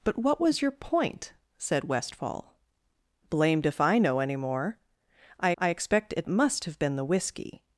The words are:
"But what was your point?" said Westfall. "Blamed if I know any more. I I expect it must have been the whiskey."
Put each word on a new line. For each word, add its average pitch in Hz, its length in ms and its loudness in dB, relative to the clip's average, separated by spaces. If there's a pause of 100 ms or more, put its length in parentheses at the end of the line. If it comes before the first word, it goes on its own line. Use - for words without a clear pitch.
"But - 140 -2
what 277 240 0
was 330 200 2
your 277 100 0
point?" - 640 -4 (240)
said - 260 -2
Westfall. - 720 -6 (760)
"Blamed 156 360 2
if 147 140 0
I 175 200 4
know 135 200 4
any 135 160 -2
more. 135 440 -4 (600)
I 180 180 2
I 180 120 0
expect 214 480 0
it 156 100 -6
must 262 380 0
have 156 140 -10
been 143 180 0
the 135 80 -4
whiskey." - 580 -4 (140)